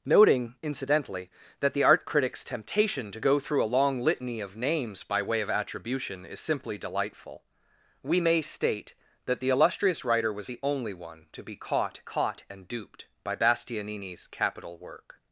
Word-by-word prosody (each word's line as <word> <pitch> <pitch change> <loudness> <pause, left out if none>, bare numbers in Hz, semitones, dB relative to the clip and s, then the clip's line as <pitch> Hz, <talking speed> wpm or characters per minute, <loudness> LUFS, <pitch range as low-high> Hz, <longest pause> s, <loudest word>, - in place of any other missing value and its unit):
Noting, 125 - +6
incidentally, 140 - -1 0.3
that 140 0 +1
the 140 - +3
art 155 - +7
critic's 135 -4 0
temptation 125 - -1
to 110 - -9
go 135 +5 +4
through 145 +1 +1
a 110 - -3
long 135 -1 +3
litany 125 -1 0
of 100 -2 -7
names 125 - -2
by 100 0 0
way 110 +2 0
of 105 - -4
attribution 105 -3 -3
is - - -9
simply - - -2
delightful, - - -5 0.6
we 165 +7 +2
may 165 -1 +4
state 125 -8 -2 0.3
that 125 - 0
the 130 - 0
illustrious 165 +6 +3
writer 115 -3 +2
was 105 +4 -7
the 125 -1 -7
only 135 -8 -1
one 80 -2 -14
to - - -11
be - - -10
caught - - -2
caught - - -2
and 95 -2 -14
duped 115 0 -9 0.2
by - - -3
Bastianini's 105 -5 -1
capital 85 - -3
work. - - -16
120 Hz, 170 wpm, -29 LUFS, 105-140 Hz, 0.6 s, art